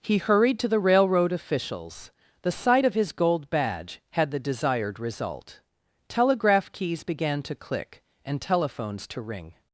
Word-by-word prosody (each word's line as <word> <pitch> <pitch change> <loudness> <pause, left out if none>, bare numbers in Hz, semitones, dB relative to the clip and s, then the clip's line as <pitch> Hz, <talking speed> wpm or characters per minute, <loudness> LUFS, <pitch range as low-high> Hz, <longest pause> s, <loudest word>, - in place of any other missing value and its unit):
He 210 -2 +2
hurried 215 +5 +4
to 240 - 0
the 220 -1 +2
railroad 185 -2 +5
officials. 115 - -6 0.3
The 180 - 0
sight 250 +7 +3
of 260 - +3
his 215 -6 0
gold 170 -4 0
badge 90 - -3
had 160 -4 +1
the 145 0 -4
desired 125 -6 -2
result. 115 -2 -8 0.5
Telegraph 235 -6 +3
keys 170 -4 -5
began 155 -4 -2
to - - -7
click - - -8 0.2
and 140 0 -5
telephones 120 - -2
to - - -8
ring. 100 -8 -11
165 Hz, 155 wpm, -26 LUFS, 125-195 Hz, 0.5 s, railroad